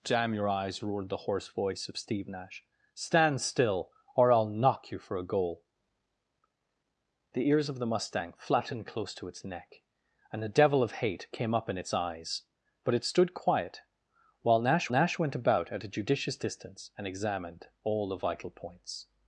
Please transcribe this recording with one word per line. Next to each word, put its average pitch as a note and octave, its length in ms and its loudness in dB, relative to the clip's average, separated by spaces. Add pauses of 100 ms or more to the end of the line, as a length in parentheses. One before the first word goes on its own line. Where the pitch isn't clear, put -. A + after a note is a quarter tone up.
"Damn A#2 300 2
your G#2 160 0
eyes!" G2 320 -4
roared G2+ 280 -4
the G2 200 -4
hoarse G2 200 -4
voice G2 380 -4
of - 100 -12
Steve G2 300 -6
Nash, F#2 380 -14 (300)
"stand D#3 440 2
still G2+ 520 0 (240)
or B2 160 6
I'll A2 160 6
knock A2 420 2
you F#2+ 80 -8
for - 180 -8
a F2+ 100 -4
goal!" F2+ 380 -2 (1700)
The B2+ 140 0
ears D3 220 2
of C3+ 80 -8
the B2 80 -4
mustang G#2 500 -4
flattened A#2+ 520 0
close - 260 -6
to - 140 -10
its - 160 -12
neck F2+ 400 -12 (480)
and A2 120 -6
a A2 60 -4
devil C#3+ 320 6
of A2+ 120 0
hate - 380 -4
came A#2 220 -2
up A2+ 160 -2
in F#2+ 80 -4
its - 160 -6
eyes, E2+ 520 -4 (380)
but A#2+ 120 2
it A#2 100 0
stood F3+ 300 4
quiet, A2+ 480 0 (580)
while A#2 180 6
Nash B2+ 320 2
Nash C#3 320 2
went D#3 160 0
about A#2 380 2
at G#2+ 120 -6
a G2+ 100 -12
judicious - 420 -2
distance - 640 -8
and G2+ 80 -8
examined F#2+ 640 -6 (140)
all G#2+ 240 0
the F#2+ 100 -4
vital F2 340 -4
points. - 560 -14 (220)